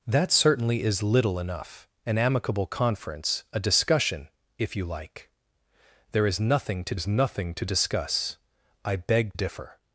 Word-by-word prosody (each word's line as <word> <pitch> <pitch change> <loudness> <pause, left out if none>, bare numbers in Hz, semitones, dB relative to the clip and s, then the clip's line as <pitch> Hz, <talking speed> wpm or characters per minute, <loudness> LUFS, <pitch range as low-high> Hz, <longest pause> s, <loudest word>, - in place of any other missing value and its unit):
That 140 +10 +2
certainly 120 -6 +5
is 105 -2 0
little 105 -4 +2
enough, 90 -2 -9 0.2
an 110 - -1
amicable 115 -5 0
conference, 95 -10 -2
a - - -1
discussion 70 +2 +3 0.3
if - - -4
you 95 - -3
like" 80 -2 -11 0.8
"There 105 -1 +2
is 95 -2 -1
nothing 110 -5 0
to - - -4
is 90 -1 -5
nothing 100 -5 -1
to - - -5
discuss." 95 -1 0 0.5
"I 100 -1 -2
beg 105 +1 0
differ. 85 - -7
105 Hz, 145 wpm, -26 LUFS, 90-115 Hz, 0.8 s, certainly